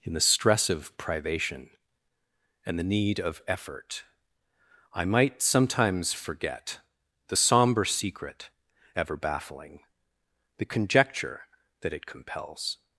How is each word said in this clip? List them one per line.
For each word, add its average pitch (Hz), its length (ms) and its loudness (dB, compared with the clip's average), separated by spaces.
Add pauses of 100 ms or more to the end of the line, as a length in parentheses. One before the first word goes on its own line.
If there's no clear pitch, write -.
In 85 100 -6
the 80 60 -4
stress - 500 4
of 78 280 -4
privation 78 720 -4 (960)
and 85 120 -2
the 85 60 -2
need 101 360 0
of 85 280 -4
effort - 560 -8 (880)
I 90 120 -2
might 123 360 4
sometimes 110 720 2
forget - 680 -8 (480)
the - 100 -2
somber 120 500 4
secret - 640 -6 (460)
ever 80 220 -2
baffling 73 680 -8 (760)
the - 80 -4
conjecture - 760 0 (380)
that 80 120 -4
it 76 140 -10
compels. - 720 -10 (200)